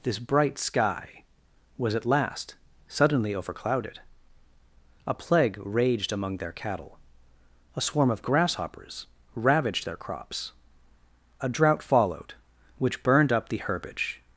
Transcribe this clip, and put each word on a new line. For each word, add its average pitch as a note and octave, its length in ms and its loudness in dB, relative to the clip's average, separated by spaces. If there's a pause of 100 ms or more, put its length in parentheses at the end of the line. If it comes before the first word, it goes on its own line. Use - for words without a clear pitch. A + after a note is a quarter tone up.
This A#2 140 -2
bright C#3+ 400 0
sky - 680 -2 (520)
was A2+ 160 0
at A2+ 120 -4
last B2+ 500 -2 (320)
suddenly C3 460 2
overclouded. G#2 640 -4 (1080)
A - 80 -4
plague B2+ 500 2
raged A2 480 0
among G2 260 -4
their F2 140 -8
cattle. F#2 460 -10 (760)
A C3 60 -4
swarm C#3+ 280 2
of A2 140 -2
grasshoppers - 840 -2 (280)
ravaged B2+ 520 0
their E2+ 120 -8
crops. - 540 -10 (920)
A C3 80 -2
drought D#3 320 4
followed, F#2+ 540 2 (420)
which - 260 0
burned C3+ 280 6
up A2+ 180 0
the A2 80 -2
herbage. - 640 -6 (140)